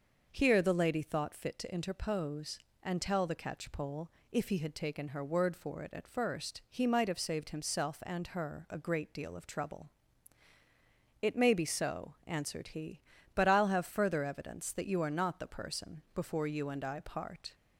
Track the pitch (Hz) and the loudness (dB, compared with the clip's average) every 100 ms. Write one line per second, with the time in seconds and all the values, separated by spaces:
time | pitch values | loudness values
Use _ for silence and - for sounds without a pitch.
0 | _ _ _ - 269 208 180 175 165 156 | _ _ _ 4 6 8 6 6 4 2
1 | 156 156 147 - - - - 180 175 - | 0 -2 -2 -4 -6 -6 -6 -4 -4 -4
2 | - 202 147 147 151 - - _ - 180 | -2 -2 -2 -4 -8 -10 -14 _ -2 -2
3 | - 196 175 160 - 135 - - 143 147 | 2 2 2 -2 -4 -8 -8 -6 -4 -4
4 | 165 _ _ 240 - 190 156 - 156 147 | -8 _ _ -2 2 0 0 -4 -6 -4
5 | 147 143 143 175 180 170 151 151 156 - | -6 -6 0 2 2 0 -8 -8 -10 -10
6 | - - 220 139 - - _ - 247 233 | -6 -2 -2 -2 -8 -10 _ 0 2 4
7 | 220 175 - 156 151 151 - - 147 147 | 2 0 -2 -2 -2 -6 -2 0 -2 -4
8 | - 175 175 180 151 151 160 160 165 165 | -6 -6 -4 -4 -4 -6 -10 -8 -2 -2
9 | - - 85 87 - - 151 - - _ | -2 -8 -8 -8 -6 -4 -4 -8 -16 _
10 | _ _ - _ - _ _ _ _ _ | _ _ -20 _ -20 _ _ _ _ _
11 | _ _ 214 233 247 196 156 - 147 85 | _ _ -2 6 6 6 2 0 -2 -2
12 | - - - 160 147 - - 160 160 - | -8 -14 -4 -4 -2 -6 -8 -8 -8 -12
13 | _ - - - 190 196 208 190 - - | _ -20 -4 4 8 8 6 4 2 0
14 | 202 165 143 139 - - - - 185 180 | 2 2 0 -4 -10 -8 -6 -4 0 2
15 | 156 151 180 - - - 156 - - 156 | 2 2 0 -2 -10 -8 -6 -6 -8 -14
16 | _ - - 160 151 151 143 139 135 147 | _ -6 -2 -2 0 -2 -2 -2 -4 -6
17 | - 165 - 175 - - _ | -6 -6 -8 -10 -14 -16 _